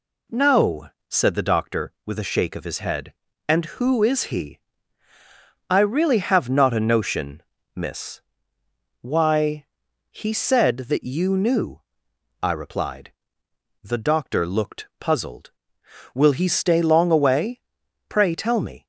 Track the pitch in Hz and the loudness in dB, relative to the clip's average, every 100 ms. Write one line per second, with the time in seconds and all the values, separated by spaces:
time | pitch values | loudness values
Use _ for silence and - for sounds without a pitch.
0 | _ _ _ 233 285 247 107 76 - _ | _ _ _ 0 4 4 2 -2 -12 _
1 | _ - 110 90 92 85 - 82 78 _ | _ 0 0 0 2 0 0 -6 -6 _
2 | - 101 101 - 87 82 82 - 98 76 | -8 -6 -2 -2 -2 -4 -8 -6 -4 -6
3 | 71 _ _ _ - 165 156 - 247 254 | -8 _ _ _ -2 0 -2 -4 -2 2
4 | 220 262 - 107 73 67 _ _ _ _ | 0 0 -4 -6 -6 -12 _ _ _ _
5 | _ _ - - _ _ _ 190 208 254 | _ _ -20 -20 _ _ _ 2 2 2
6 | 330 226 - 185 120 139 131 117 110 117 | 2 2 2 0 2 2 4 4 2 2
7 | 104 85 71 73 _ _ _ - 80 - | 2 -4 -6 -12 _ _ _ -6 -6 -6
8 | - - _ _ _ _ _ _ _ _ | -14 -16 _ _ _ _ _ _ _ _
9 | 123 156 156 156 151 151 _ _ _ _ | -4 0 2 2 0 -4 _ _ _ _
10 | _ - 214 220 - 254 147 120 120 147 | _ -8 -6 -4 0 2 2 0 -4 -4
11 | 127 143 185 190 214 254 107 69 _ _ | -2 -2 0 2 2 0 -2 -8 _ _
12 | _ _ _ _ 90 80 73 101 73 67 | _ _ _ _ -4 -2 -4 -4 -4 -6
13 | 64 _ _ _ _ _ _ _ 101 117 | -20 _ _ _ _ _ _ _ -6 -4
14 | 127 156 - 98 85 98 104 - - _ | 0 -2 0 -2 0 -2 -4 -10 -20 _
15 | - 147 80 60 - _ _ _ _ - | -2 -2 -2 -14 -20 _ _ _ _ -20
16 | - 127 147 135 180 - - 170 165 160 | -12 2 4 4 -2 0 2 2 4 4
17 | 175 160 139 135 214 247 _ _ _ _ | 4 4 4 2 -2 -8 _ _ _ _
18 | _ 208 190 165 226 240 98 65 | _ 0 0 0 -2 -2 -2 -8